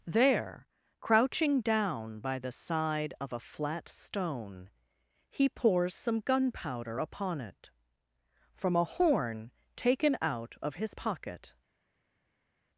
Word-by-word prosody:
There, 240 Hz, +10 st, +3 dB, 0.3 s
crouching 265 Hz, +5 st, +4 dB
down 185 Hz, -, -1 dB
by 130 Hz, +2 st, -2 dB
the 130 Hz, 0 st, -6 dB
side 155 Hz, +1 st, 0 dB
of 140 Hz, -, -6 dB
a 120 Hz, -, -4 dB
flat 150 Hz, +7 st, -5 dB
stone, 115 Hz, -, -5 dB, 0.6 s
he 275 Hz, -, +3 dB
pours 180 Hz, -9 st, +2 dB
some 225 Hz, +2 st, -1 dB
gunpowder 155 Hz, -, -1 dB
upon 175 Hz, -1 st, -3 dB
it, 105 Hz, -7 st, -13 dB, 0.8 s
from 180 Hz, -2 st, 0 dB
a 170 Hz, -, +5 dB
horn 125 Hz, -, +1 dB, 0.3 s
taken 265 Hz, +3 st, +3 dB
out 120 Hz, -7 st, -2 dB
of 150 Hz, -2 st, -4 dB
his 220 Hz, 0 st, -3 dB
pocket. -, -, -6 dB
170 Hz, 115 wpm, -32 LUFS, -, 0.8 s, a